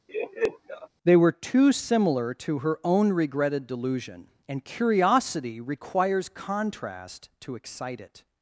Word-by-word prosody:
They 175 Hz, 0 st, +8 dB
were 170 Hz, -1 st, +6 dB
too 265 Hz, +10 st, +4 dB
similar 160 Hz, -, 0 dB
to 150 Hz, +1 st, -5 dB
her 155 Hz, +2 st, -2 dB
own 195 Hz, +3 st, +3 dB
regretted 145 Hz, -4 st, -1 dB
delusion, 125 Hz, -7 st, -7 dB, 0.2 s
and 135 Hz, -1 st, -8 dB
curiosity 185 Hz, -, +1 dB
requires 185 Hz, +8 st, -2 dB
contrast 195 Hz, -, -8 dB
to -, -, -11 dB
excite 125 Hz, -1 st, -10 dB
it. -, -, -21 dB
160 Hz, 115 wpm, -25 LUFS, 130-195 Hz, 0.2 s, They